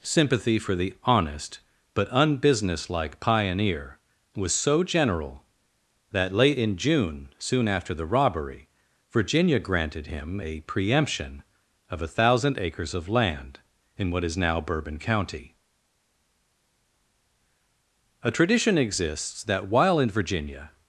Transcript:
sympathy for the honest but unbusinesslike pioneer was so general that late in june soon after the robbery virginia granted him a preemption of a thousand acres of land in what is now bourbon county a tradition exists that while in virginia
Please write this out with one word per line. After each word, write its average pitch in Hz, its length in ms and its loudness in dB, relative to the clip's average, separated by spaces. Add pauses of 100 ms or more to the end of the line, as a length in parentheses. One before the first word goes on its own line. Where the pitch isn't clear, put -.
sympathy 123 540 2
for 104 160 -2
the 92 300 -2
honest 80 560 0 (340)
but 101 160 0
unbusinesslike 113 1080 0
pioneer 95 800 0 (360)
was 92 160 -2
so 151 320 2
general 104 640 -2 (680)
that 92 220 0
late 131 240 4
in 110 200 0
june 87 600 0
soon 127 300 0
after 98 260 -2
the 80 120 -4
robbery 82 640 -2 (420)
virginia 143 480 2
granted 80 480 -2
him 78 320 -8
a 80 280 -8
preemption 95 760 -2 (460)
of 85 120 -6
a 80 60 -4
thousand 120 500 2
acres 87 360 -6
of 85 140 -6
land 80 520 -2 (360)
in 95 140 -2
what 87 140 -2
is 82 120 -4
now 85 240 0
bourbon 78 380 -6
county 104 560 -4 (2750)
a 117 100 0
tradition 202 440 4
exists 92 680 -2
that 98 240 0
while 156 320 4
in 123 100 2
virginia 78 600 -4 (180)